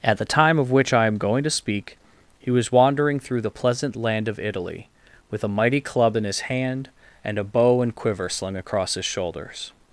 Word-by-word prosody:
At -, -, +3 dB
the -, -, -4 dB
time 155 Hz, +2 st, +5 dB
of 135 Hz, -3 st, 0 dB
which 130 Hz, -1 st, +4 dB
I 115 Hz, -2 st, +5 dB
am 110 Hz, -1 st, 0 dB
going 105 Hz, +7 st, 0 dB
to 155 Hz, -, 0 dB
speak, 105 Hz, -9 st, -3 dB, 0.4 s
he 140 Hz, -, -9 dB
was 125 Hz, -2 st, +1 dB
wandering 140 Hz, +3 st, +4 dB
through 125 Hz, -3 st, -4 dB
the 110 Hz, -1 st, -4 dB
pleasant 125 Hz, +4 st, -2 dB
land 110 Hz, -2 st, -2 dB
of 110 Hz, -2 st, -5 dB
Italy, 100 Hz, -4 st, -7 dB, 0.4 s
with 105 Hz, -, -7 dB
a -, -, 0 dB
mighty 110 Hz, +7 st, +2 dB
club 115 Hz, -5 st, +1 dB
in 115 Hz, -, 0 dB
his 100 Hz, -1 st, -2 dB
hand, 130 Hz, +1 st, -4 dB, 0.4 s
and 105 Hz, -1 st, -5 dB
a 105 Hz, -, -1 dB
bow 120 Hz, +4 st, +3 dB
and 120 Hz, -2 st, -2 dB
quiver 95 Hz, -5 st, -3 dB
slung 95 Hz, +1 st, -5 dB
across 95 Hz, -, -3 dB
his -, -, -6 dB
shoulders. -, -, -6 dB
120 Hz, 210 wpm, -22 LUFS, 105-130 Hz, 0.4 s, time